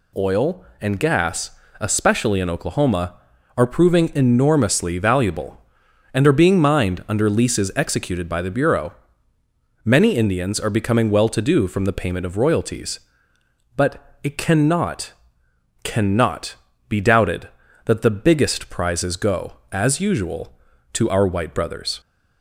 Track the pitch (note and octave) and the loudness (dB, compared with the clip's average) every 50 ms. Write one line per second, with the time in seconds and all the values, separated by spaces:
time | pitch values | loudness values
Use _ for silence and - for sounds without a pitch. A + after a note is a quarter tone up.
0 | _ _ _ G2 F#2+ F#2+ F#2+ G#2 C3 E3 F3+ - - - - _ G#2 G#2+ G2+ F#2+ | _ _ _ -4 -2 0 0 0 0 -2 -4 -8 -16 -20 -16 _ -4 -4 -2 0
1 | - D#3 D#3+ G2+ E2+ E2 - - - - - _ _ _ _ - G#2+ G2+ - - | 0 0 2 0 0 -2 -4 -6 -10 -10 -14 _ _ _ _ -8 -4 -4 -4 0
2 | - F#3+ A3 - - A2 G2+ F#2+ F#2 E2+ F2 E2+ - F2 - C#3 D3 C3 G2+ F2 | 2 0 0 2 0 0 0 0 0 -2 -4 -4 -6 -6 0 0 2 2 2 0
3 | F2+ F#2 - - _ _ _ _ _ _ _ - B2 A#2+ - - E3+ F3+ E3 F3 | -2 -4 -8 -18 _ _ _ _ _ _ _ 0 0 0 4 2 2 4 4 2
4 | E3 D#3+ - D3 C3 B2 A#2+ A#2+ C3+ D3 D#3 D3+ A#2 F#2 - - - F2 F2 F2+ | 0 0 0 2 2 4 4 4 4 4 4 2 2 0 0 -2 -2 -4 -4 -2
5 | F#2 A2 B2 C#3+ B2 F#2+ D#2+ E2+ C2 - - - _ _ _ _ _ _ _ _ | 0 0 2 2 0 0 -2 -6 -10 -12 -14 -20 _ _ _ _ _ _ _ _
6 | _ _ - C3 C#3+ D3 C3+ C3+ E3+ F3+ G3 F#3 D3 C#3+ D3+ D3+ A2+ F#2 F2+ F2 | _ _ 0 4 4 4 6 6 6 6 6 4 4 4 2 2 0 0 -2 -4
7 | - - G#2+ G#2 G#2+ G#2+ G#2 A#2 B2 B2 - - G2 F#2+ - C3+ D3 - - A#2+ | -6 -4 -2 0 0 2 2 2 2 0 0 -2 -4 -2 -2 -4 -4 -2 -4 -6
8 | - - F#2 F2 F2+ E2 E2+ E2+ F2+ F#2 F#2 A#2+ C#3+ E3 B2 E2 D2 E2+ - _ | -4 -6 -6 -6 -6 -6 -6 -6 -6 -6 -4 -2 0 0 0 0 -2 -8 -12 _
9 | _ _ _ _ _ _ _ _ _ _ _ _ _ _ _ _ _ G#2+ A#2+ D3+ | _ _ _ _ _ _ _ _ _ _ _ _ _ _ _ _ _ 2 2 4
10 | G#3 A#3+ G3+ A#2+ A2 G2 F#2 F2+ F2+ F#2+ G#2 - - G#2+ G2+ A2+ - - A#2 A#2 | 4 2 2 0 0 0 0 -2 -4 -4 -4 -4 -4 -2 -2 -2 -2 0 0 0
11 | A2+ G#2+ G2+ G#2 A2 A2 - A2+ G#2 C3 F#3 D#3 G2 F2 - G2+ F#2+ F#2+ F#2 - | 2 2 2 2 2 2 0 -2 0 0 0 0 0 -2 -4 -4 -4 -4 -4 -4
12 | - F#2 F2+ F#2 F2 F#2 F2 G2+ B2 D#3+ E3 G2+ - - F2 - - - - - | -6 -6 -6 -6 -8 -6 -4 -2 0 0 0 -2 -4 -6 -12 -10 -10 -12 -12 -12
13 | _ _ _ _ _ _ _ _ _ _ _ _ _ _ _ - C#3+ C3+ - - | _ _ _ _ _ _ _ _ _ _ _ _ _ _ _ -2 -2 -2 -2 -8
14 | _ - - _ - C#3+ - - - - E3 D#3 D3 D3+ E3+ F3 B2 E2+ C#2+ - | _ -20 -20 _ -10 -8 -8 -4 0 2 2 4 4 2 2 0 -2 -4 -6 -10
15 | - - _ _ _ _ _ _ _ _ _ _ _ _ _ _ _ - - B2 | -14 -16 _ _ _ _ _ _ _ _ _ _ _ _ _ _ _ -6 -2 -2
16 | G#2 G2 G2 A2 B2 G2 D2+ - - - - _ _ _ _ _ _ _ A2 G#2 | 0 2 2 2 2 0 -2 -8 -12 -14 -14 _ _ _ _ _ _ _ -6 0
17 | F#2 A#2 A2+ A#2 G#2+ F2+ F2 G2+ - - _ _ _ _ _ _ _ - - - | 4 4 4 4 4 2 -2 -8 -10 -18 _ _ _ _ _ _ _ -2 -2 2
18 | - A#2 G#2 G2 - E3+ E3+ D3 A#2 - - - - - - - F2 F2 F2 E2+ | 2 0 0 2 2 2 4 4 2 -2 -2 -8 -10 -12 -8 -4 -4 -2 -2 -4
19 | - F2 E2+ - - G#2 F#2 E2+ - - - _ _ _ - F#2+ G#2 C3+ C#3 - | -4 -6 -6 -2 -2 -2 -2 -2 -6 -12 -16 _ _ _ -4 -2 0 0 0 -2
20 | F#3+ G#3 G3 A#2+ F2+ D#2+ E2 E2 - - - _ _ _ _ _ _ _ - - | -2 -2 -2 -2 -4 -6 -8 -10 -10 -14 -16 _ _ _ _ _ _ _ -2 -2
21 | A2 - F#2+ G2 G2+ F#2 E2+ F2 E2 - - - E2 - - - - - - - | 0 2 2 2 2 2 0 -4 -8 -6 -4 -4 -4 -4 -8 -10 -10 -10 -10 -10
22 | _ _ _ _ _ _ _ _ | _ _ _ _ _ _ _ _